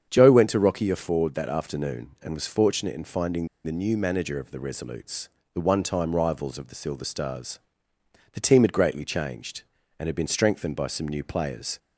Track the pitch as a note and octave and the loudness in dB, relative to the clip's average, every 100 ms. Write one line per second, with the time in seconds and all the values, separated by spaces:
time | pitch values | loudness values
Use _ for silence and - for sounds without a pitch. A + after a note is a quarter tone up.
0 | _ - C3 A#2+ G#2+ A2 G2 - G2+ F2+ | _ 8 10 10 6 4 2 2 -2 -2
1 | - E2 D#2+ C#2+ C2+ D#2 - D2+ C#2+ A#1+ | -2 0 0 -2 -4 -4 -4 -6 -6 -6
2 | A#1 _ - D#2 - - G#2+ - G2+ - | -12 _ -10 -10 -6 2 2 2 -8 -8
3 | D#2 F#2 F2 F2 E2 _ D#2+ E2 G2+ A2 | -8 -4 -4 -4 -6 _ -8 -4 -2 -2
4 | F#2 F#2 E2 C#2+ B1+ C2+ C2+ B1 B1 A#1 | -2 -2 -4 -8 -8 -10 -10 -10 -12 -12
5 | - - - _ _ - E2+ G2 F2+ F#2 | -12 -14 -14 _ _ -4 0 0 0 -2
6 | E2 E2+ E2 C#2+ C#2+ C2 C#2 - D#2 C#2 | -2 0 -2 -2 -8 -10 -16 -12 -10 -8
7 | - - C#2 B1+ A#1+ - _ _ _ _ | -10 -8 -8 -8 -14 -18 _ _ _ _
8 | _ _ _ - - C3 A2 - E2+ D2 | _ _ _ -8 6 8 8 4 0 0
9 | D2 F2+ D2 A1+ - - _ _ _ _ | -6 -6 -6 -8 -14 -16 _ _ _ _
10 | D#2+ D#2 D#2 - G#2+ - D#2+ D2 C#2 - | -6 -4 -4 2 0 2 -6 -4 -6 -6
11 | D2+ D2 - F2 D2+ A#1 - - _ | -6 -6 -6 -6 -6 -8 -12 -12 _